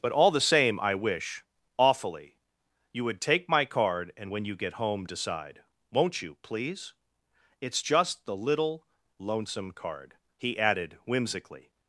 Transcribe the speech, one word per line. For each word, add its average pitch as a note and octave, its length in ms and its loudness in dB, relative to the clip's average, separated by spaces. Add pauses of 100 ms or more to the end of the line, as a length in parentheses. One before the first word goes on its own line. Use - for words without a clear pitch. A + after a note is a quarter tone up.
But A#2+ 100 -2
all E3 200 6
the C#3+ 100 2
same, B2+ 380 6
I G2+ 160 2
wish, F#2+ 480 -2 (340)
awfully, F#2 600 2 (540)
you A#2+ 120 -4
would A2+ 180 -2
take F3 260 2
my D3 180 4
card F2+ 520 0
and G2 140 -8
when G#2 160 -4
you G2+ 100 -6
get F#2 180 -6
home G#2 320 -2
decide. E2 580 -8 (300)
Won't D#3 300 0
you, D#2+ 200 -12
please? B2+ 520 -8 (640)
It's B2+ 220 -6
just - 460 0
the G#2 100 -6
little, D3+ 500 -2 (340)
lonesome G#2 520 -4
card," D2 440 -12 (220)
he B2 220 -4
added, F#2+ 460 0
whimsically. A2 680 -4 (180)